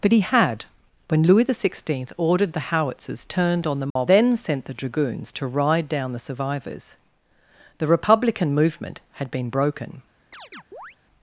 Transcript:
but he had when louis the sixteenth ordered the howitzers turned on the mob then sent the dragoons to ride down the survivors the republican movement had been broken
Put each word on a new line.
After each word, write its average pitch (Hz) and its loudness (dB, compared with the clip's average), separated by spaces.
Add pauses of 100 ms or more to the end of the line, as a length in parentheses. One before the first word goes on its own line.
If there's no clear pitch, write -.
but 196 4
he 226 6
had 165 0 (420)
when 156 4
louis 190 6
the 247 0
sixteenth 135 -4
ordered 175 2
the - -6
howitzers 147 -4
turned 175 0
on 139 -2
the 139 -4
mob 135 0
then 233 6
sent 143 -4
the - -10
dragoons 127 -4
to - -6
ride 147 0
down 131 -4
the 120 -8
survivors 135 -8 (800)
the 156 -2
republican 196 2
movement 151 -2 (120)
had 131 -8
been 123 -6
broken 135 -4 (1200)